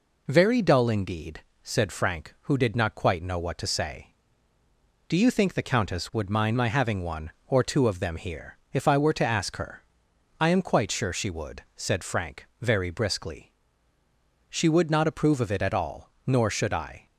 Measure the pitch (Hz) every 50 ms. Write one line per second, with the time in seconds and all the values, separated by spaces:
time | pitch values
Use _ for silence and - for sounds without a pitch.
0 | _ _ _ _ _ - 127 160 185 220 254 247 196 160 151 127 120 117 110 104
1 | 92 87 90 80 76 80 78 - _ _ _ _ _ - - 131 110 92 - -
2 | 113 98 87 78 - - - _ _ - 147 127 127 117 98 117 113 104 _ -
3 | - 120 98 82 85 92 90 87 85 85 82 - - - - - 87 76 65 -
4 | - _ _ _ _ _ _ _ _ _ _ _ _ _ _ _ _ _ _ _
5 | _ _ 160 175 226 254 - - 202 175 - 135 - - - 117 101 - - 87
6 | - - - 113 101 92 104 107 107 107 110 127 123 113 104 143 127 117 104 95
7 | 87 85 80 78 78 80 - _ _ _ 135 131 120 - - 160 131 113 95 87
8 | 95 87 82 78 - 95 80 69 - - - _ _ _ - 143 - 156 143 143
9 | 147 156 156 - 160 117 117 104 - - - - - - - - _ _ _ _
10 | _ _ _ _ _ _ _ _ 160 165 180 190 180 - - 156 110 92 - -
11 | 117 92 85 - - 104 85 82 76 67 - - - _ _ - - - 110 90
12 | - - - 104 87 76 - - - _ _ _ 117 110 113 98 90 87 82 -
13 | 110 95 - - - 85 76 67 - _ _ _ _ _ _ _ _ _ _ _
14 | _ _ _ _ _ _ _ _ _ _ - - - 160 151 170 180 147 156 151
15 | 160 160 - - - 151 151 127 120 92 104 92 98 95 107 98 82 73 67 -
16 | - _ _ _ _ - 131 123 113 101 - - - 107 98 82 76 67 - -
17 | _ _ _